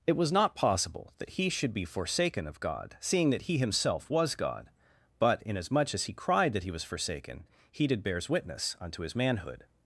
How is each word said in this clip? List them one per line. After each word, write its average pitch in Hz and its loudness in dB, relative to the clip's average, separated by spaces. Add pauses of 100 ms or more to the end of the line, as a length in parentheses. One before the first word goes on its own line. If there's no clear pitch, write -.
It 170 6
was 156 2
not 202 4
possible 95 0
that - -8
He 185 0
should 123 -2
be 98 -2
forsaken 95 -2
of 76 -12
God, 67 -6
seeing 170 2
that 120 2
He 170 0
Himself 101 0
was 160 2
God, 60 -4 (500)
but 120 4
inasmuch 110 0
as 95 -2
He 98 -6
cried 180 2
that 95 0
He 92 -4
was 78 -6
forsaken 76 -8 (260)
He 147 0
did 120 0
bears 90 -2
witness - -2
unto 87 -6
His 78 -6
manhood. 104 0 (200)